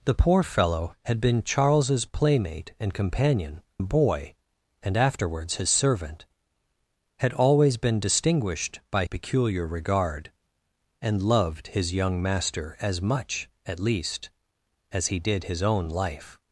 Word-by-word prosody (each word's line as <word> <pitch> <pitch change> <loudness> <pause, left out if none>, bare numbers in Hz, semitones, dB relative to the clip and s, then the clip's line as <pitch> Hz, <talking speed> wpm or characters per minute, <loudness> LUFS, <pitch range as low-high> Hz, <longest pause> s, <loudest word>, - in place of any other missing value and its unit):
The 135 - +1
poor 180 - +5
fellow 85 - 0
had 120 -2 -1
been 120 -2 +3
Charles's 140 -2 +3
playmate 115 - 0
and 105 -4 -4
companion 95 - -1
a 95 -1 -5
boy, 120 - +1 0.5
and 100 +1 -3
afterwards 85 - 0
his 95 - -2
servant; 95 - +2 0.9
had 130 -1 0
always 140 0 +5
been 115 -2 0
distinguished 100 - +1
by - - +1
peculiar 110 -10 -2
regard, 85 -2 -2 0.7
and 105 -3 -1
loved 100 -8 +1
his 90 -4 -2
young 95 -1 -1
master 90 -4 -2
as 95 -4 -3
much, 100 - -2 0.2
at - - -7
least, 105 -6 -2 0.6
as - - 0
he 95 - -2
did 95 +1 -2
his 90 +1 -4
own 105 -5 +1
life. 80 -4 -6
100 Hz, 135 wpm, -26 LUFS, 85-125 Hz, 0.9 s, poor